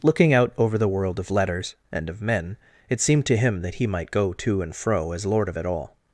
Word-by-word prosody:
Looking 155 Hz, 0 st, +6 dB
out 125 Hz, -1 st, +5 dB
over 110 Hz, -2 st, +2 dB
the 110 Hz, -, +3 dB
world 95 Hz, -1 st, -2 dB
of 95 Hz, -, -7 dB
letters 95 Hz, -2 st, -1 dB, 0.2 s
and 80 Hz, -, -5 dB
of 95 Hz, +7 st, -10 dB
men, 105 Hz, -3 st, -2 dB, 0.3 s
it 125 Hz, -, -1 dB
seemed 150 Hz, 0 st, +4 dB
to 125 Hz, -, +4 dB
him 110 Hz, -6 st, +1 dB
that 90 Hz, 0 st, -6 dB
he 125 Hz, -, -1 dB
might 90 Hz, -7 st, -4 dB
go 100 Hz, -3 st, 0 dB
to 100 Hz, 0 st, -1 dB
and 80 Hz, -2 st, -10 dB
fro 90 Hz, -7 st, -1 dB
as 85 Hz, +4 st, -5 dB
lord 105 Hz, 0 st, +1 dB
of 85 Hz, -2 st, -6 dB
it 80 Hz, -, -5 dB
all. 90 Hz, -2 st, -5 dB
100 Hz, 255 wpm, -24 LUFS, 90-115 Hz, 0.3 s, Looking